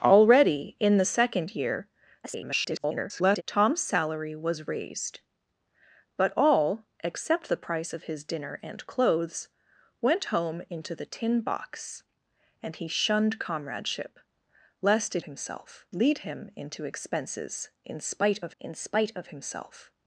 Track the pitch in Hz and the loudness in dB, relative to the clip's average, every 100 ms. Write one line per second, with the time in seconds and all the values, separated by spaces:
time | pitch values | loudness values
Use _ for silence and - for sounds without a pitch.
0 | 180 202 220 254 220 147 - _ 208 202 | 10 10 10 8 8 2 -6 _ 4 4
1 | 185 - 240 190 165 - 123 113 202 _ | 4 2 0 0 -4 -4 -2 -2 -6 _
2 | _ _ - - 127 - - 156 147 117 | _ _ -12 -10 -4 -4 -2 -2 -2 -2
3 | - - 185 202 - 208 214 349 - 180 | -6 2 2 2 0 2 2 2 0 0
4 | 156 156 156 156 165 156 156 151 90 - | 0 -4 -6 -4 -2 -2 -4 -6 -6 -8
5 | - - _ _ _ _ _ _ _ _ | -10 -12 _ _ _ _ _ _ _ _
6 | _ - 185 - 302 202 151 226 _ _ | _ 0 0 4 6 6 4 0 _ _
7 | 175 - - 339 - 175 - 165 165 165 | -6 -6 -2 -2 0 -4 -2 -4 -4 -8
8 | - 151 151 160 143 147 156 - - - | -6 -8 -6 -6 -6 -10 -10 -12 -8 2
9 | 247 165 170 - - _ _ _ _ _ | 4 4 0 -6 -12 _ _ _ _ _
10 | 233 381 - 185 170 165 - 165 - 165 | 0 0 0 -2 0 -6 -8 -10 -6 -8
11 | - - 226 233 220 - - - - - | -8 -4 0 0 0 -4 -6 -14 -14 -16
12 | _ _ _ _ _ _ 165 160 165 - | _ _ _ _ _ _ -10 -8 -4 -2
13 | - 214 214 208 - 160 143 104 104 - | 2 4 2 0 -4 -4 -4 -8 -6 -6
14 | - _ _ _ _ _ _ _ 196 214 | -8 _ _ _ _ _ _ _ 2 2
15 | - 180 - 143 - - - - _ 175 | 0 -6 -6 -12 -10 -12 -14 -20 _ 2
16 | 269 302 170 135 135 - 147 - 147 - | 2 2 -4 -10 -12 -12 -10 -8 -8 -8
17 | - 160 135 - 71 - - _ - 151 | -6 -6 -4 -8 -8 -10 -12 _ -12 -10
18 | - - 208 202 170 - - 160 - 214 | -10 0 0 0 -6 -12 -14 -12 -4 -2
19 | 220 190 - 143 - - - - - _ | -2 -6 -12 -12 -10 -12 -12 -18 -20 _